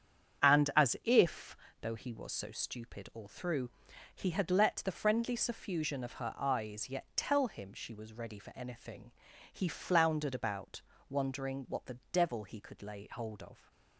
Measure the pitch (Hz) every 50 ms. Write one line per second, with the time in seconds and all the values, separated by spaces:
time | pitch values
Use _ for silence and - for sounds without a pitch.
0 | _ _ _ _ _ _ _ - - 143 143 151 147 - - 156 147 131 - -
1 | _ 233 247 240 180 - - - - - - - - - - _ - 113 117 110
2 | - 127 113 117 117 113 - - - 101 - - - - - 123 117 _ - 113
3 | 92 - _ 113 104 - - - - 175 165 139 127 123 _ _ - - - -
4 | - - - - - 180 156 196 190 - 180 190 208 - - - - 196 - -
5 | - 214 214 233 233 - 247 233 - - 233 - - - 185 165 156 - 147 131
6 | 127 120 - - 127 113 - - 127 139 131 117 110 107 104 104 - - 131 131
7 | - _ _ - - - 285 285 269 220 - - 98 95 107 - - - 113 104
8 | 110 110 110 117 117 110 107 101 - - - - 123 123 117 - - - - 85
9 | - 120 _ _ - - - - - - - - 190 170 - - - - 180 170
10 | 165 160 156 151 143 - - 120 - 110 101 98 92 _ - - - - - -
11 | _ _ 135 139 135 135 131 - 135 135 135 139 131 - 131 - _ - 123 123
12 | _ _ - 180 175 165 127 110 104 - - 104 - - 101 - 101 104 104 104
13 | 101 - - - 117 110 107 98 90 90 - - - _ _ _ _ _ _